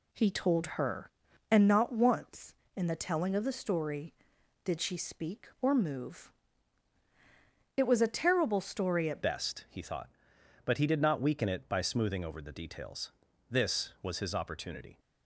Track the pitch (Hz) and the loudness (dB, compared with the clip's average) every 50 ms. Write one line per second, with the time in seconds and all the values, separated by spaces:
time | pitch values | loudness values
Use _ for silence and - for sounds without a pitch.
0 | _ _ _ - 226 202 196 - - 185 170 165 165 - - - 143 123 95 87 | _ _ _ 2 2 2 2 2 2 2 2 2 0 -2 -2 0 0 0 0 -4
1 | - - _ _ _ _ _ _ _ _ 220 208 202 202 208 208 233 - 247 220 | -8 -14 _ _ _ _ _ _ _ _ 6 8 8 8 6 6 4 2 2 2
2 | 233 247 220 147 - _ - - - - _ _ _ _ _ - 180 170 165 160 | 4 4 4 2 -2 _ -18 -20 -20 -20 _ _ _ _ _ -4 -2 -2 -2 -4
3 | - - 175 156 175 190 190 202 220 269 254 - - - 190 165 156 151 147 147 | -2 -2 0 0 0 0 0 0 0 -2 -6 -4 -2 -2 0 0 0 -2 -4 -4
4 | 151 170 _ _ _ _ _ _ _ _ _ _ _ - 175 160 - - 185 170 | -6 -10 _ _ _ _ _ _ _ _ _ _ _ -4 -2 -2 -2 -4 -4 -6
5 | - - - _ 165 156 208 - - - - _ - 262 285 262 190 151 139 131 | -8 -10 -8 _ -6 -6 -6 -8 -14 -20 -8 _ 2 4 4 4 2 2 -2 -4
6 | 123 123 175 - - - _ _ _ _ _ _ _ _ _ _ _ _ _ _ | -6 -8 -10 -14 -20 -20 _ _ _ _ _ _ _ _ _ _ _ _ _ _
7 | _ _ _ _ _ - - - _ _ _ _ _ _ _ - 269 240 254 208 | _ _ _ _ _ -20 -20 -20 _ _ _ _ _ _ _ 0 4 4 4 4
8 | 226 220 - - - 349 370 359 330 226 208 196 - - - - 190 185 175 170 | 4 0 0 0 2 2 4 4 2 2 0 -2 -2 -4 -4 -2 0 0 2 0
9 | 165 156 143 - - 90 76 - - - - - - _ - 95 85 - 80 67 | 0 -2 -4 -2 -2 -4 -2 -2 -6 -8 -8 -10 -16 _ -12 -10 -8 -6 -8 -8
10 | 60 - _ _ _ _ _ _ _ - - _ _ - 120 135 147 143 156 147 | -8 -12 _ _ _ _ _ _ _ -20 -20 _ _ -2 2 2 2 2 2 2
11 | 147 156 151 - 123 151 151 - - 101 92 - - _ 104 92 87 - - 120 | 4 2 2 2 0 0 0 2 0 0 0 -2 -2 _ -2 0 0 0 0 0
12 | 110 104 95 92 87 82 78 80 73 76 71 - 82 78 - - 64 50 - - | 0 2 0 -2 -4 -6 -8 -8 -10 -10 -10 -10 -10 -10 -10 -12 -12 -10 -10 -12
13 | - - _ _ _ _ _ _ _ _ 117 127 110 95 - - - - - _ | -12 -12 _ _ _ _ _ _ _ _ 0 0 0 2 -2 -4 -6 -8 -12 _
14 | - 92 85 - 104 90 92 90 85 - 80 - - 92 76 69 62 - - _ | -6 -6 -4 -2 -4 -4 -2 -4 -4 -4 -8 -8 -8 -10 -10 -10 -12 -16 -20 _
15 | _ _ _ _ _ | _ _ _ _ _